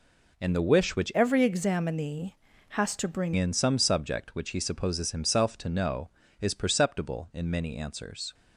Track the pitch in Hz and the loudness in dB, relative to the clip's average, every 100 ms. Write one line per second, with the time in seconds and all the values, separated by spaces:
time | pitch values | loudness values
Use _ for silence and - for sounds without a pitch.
0 | _ _ _ _ 92 87 85 165 180 - | _ _ _ _ 0 2 6 4 4 -2
1 | - - 240 262 254 180 196 180 165 160 | 0 2 4 4 4 2 0 0 -2 -2
2 | 147 151 185 _ _ _ _ - 202 - | -4 -6 -10 _ _ _ _ -2 -2 -2
3 | 185 175 175 92 90 87 131 131 - 87 | -4 -2 0 2 2 2 2 2 2 2
4 | 71 60 - - 80 92 - 82 95 87 | 0 -6 -4 -8 -4 -4 -4 -2 -2 -2
5 | 82 85 78 117 113 - 92 87 87 65 | -4 -2 0 2 2 0 -4 0 0 -2
6 | 78 _ _ _ 101 - 95 - 143 - | -8 _ _ _ -4 -2 -2 2 2 2
7 | 71 62 87 80 85 85 80 62 76 - | -6 -6 -8 -4 -2 -2 -4 -6 -8 -8
8 | - - - - _ | -12 -10 -12 -12 _